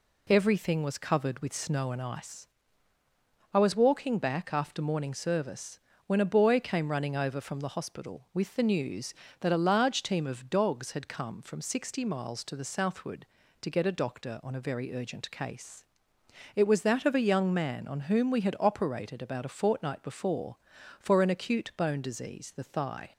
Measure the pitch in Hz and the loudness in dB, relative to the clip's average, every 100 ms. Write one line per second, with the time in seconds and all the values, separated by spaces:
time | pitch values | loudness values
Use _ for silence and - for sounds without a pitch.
0 | _ _ - 202 202 196 - 160 147 - | _ _ 4 6 6 2 2 0 -2 -6
1 | - 160 135 120 143 - - 143 131 123 | 0 2 2 -4 -6 -6 -2 -2 0 -4
2 | 127 120 - - - _ _ _ _ _ | -6 -8 -10 -18 -20 _ _ _ _ _
3 | _ _ _ _ _ 196 202 185 247 277 | _ _ _ _ _ 4 4 6 6 6
4 | 269 165 131 143 - 147 147 - 151 156 | 0 0 0 -2 -2 -2 -2 -4 -2 -2
5 | 143 131 170 170 131 - - - _ _ | -4 -4 -2 -2 -2 -10 -14 -16 _ _
6 | - 196 196 214 214 247 - 175 151 143 | 0 2 4 6 6 4 2 -2 0 0
7 | 143 139 139 135 - 139 143 - - - | 0 0 0 -2 -6 -6 -4 -6 -8 -10
8 | - 98 _ 180 196 - 226 190 127 92 | -12 -12 _ -2 -2 2 2 2 0 -6
9 | 123 - - - 180 170 175 208 254 - | -10 -14 -20 -4 0 4 4 4 4 0
10 | - 180 147 127 131 190 208 135 127 147 | -2 -2 0 -6 -2 2 2 -2 -6 -8
11 | 135 - 120 107 - 151 - 262 - - | -8 -8 -8 -8 -10 -10 -6 -6 -6 -4
12 | 240 135 120 120 - 139 135 - 190 - | -4 -4 -4 -8 -8 -8 -6 0 -2 -2
13 | - - - _ _ _ - 175 180 180 | -10 -12 -16 _ _ _ -2 0 0 0
14 | 127 - 127 113 135 131 135 123 131 123 | -4 -4 -10 -8 -8 -6 -4 -4 -4 -6
15 | 120 113 - - 131 120 - - _ _ | -8 -10 -12 -8 -8 -8 -16 -20 _ _
16 | _ _ _ - - - 208 214 214 254 | _ _ _ -20 -6 2 4 6 4 4
17 | 294 262 220 190 185 180 151 120 - 139 | 4 4 4 4 4 2 0 -4 -6 -6
18 | 139 220 254 247 196 - 208 208 170 120 | 0 2 2 2 0 2 2 2 -2 -2
19 | 107 123 127 131 135 - 202 220 151 - | -8 -10 -6 -6 -6 0 0 2 -2 -6
20 | - - 196 151 73 - _ - - - | -10 -4 -2 -2 -6 -12 _ -20 -20 -12
21 | - 190 185 180 - 233 - - 160 143 | 4 6 6 0 0 -2 -2 -2 -2 -2
22 | 131 117 127 95 - - - 160 135 117 | -6 -8 -10 -12 -12 -12 -6 -4 -4 -6
23 | - | -12